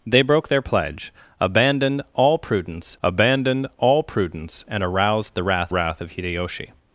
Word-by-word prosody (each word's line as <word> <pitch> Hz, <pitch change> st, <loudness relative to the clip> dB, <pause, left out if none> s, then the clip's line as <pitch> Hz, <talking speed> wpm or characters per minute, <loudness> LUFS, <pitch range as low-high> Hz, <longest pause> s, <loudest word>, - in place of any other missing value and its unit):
They 125 Hz, +3 st, +6 dB
broke 150 Hz, +3 st, +2 dB
their 140 Hz, -1 st, +2 dB
pledge, -, -, -3 dB, 0.3 s
abandoned 135 Hz, +8 st, +2 dB
all 145 Hz, +5 st, +4 dB
prudence 90 Hz, -, -5 dB
abandoned 130 Hz, +8 st, +2 dB
all 135 Hz, +5 st, +4 dB
prudence, 85 Hz, -, -6 dB
and 105 Hz, -2 st, -4 dB
aroused 100 Hz, +4 st, 0 dB
the 90 Hz, -, -3 dB
wrath 90 Hz, -1 st, -1 dB
wrath 85 Hz, -2 st, -2 dB
of 85 Hz, -, -11 dB
Hideyoshi. 90 Hz, -1 st, -6 dB
105 Hz, 145 wpm, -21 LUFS, 90-135 Hz, 0.3 s, They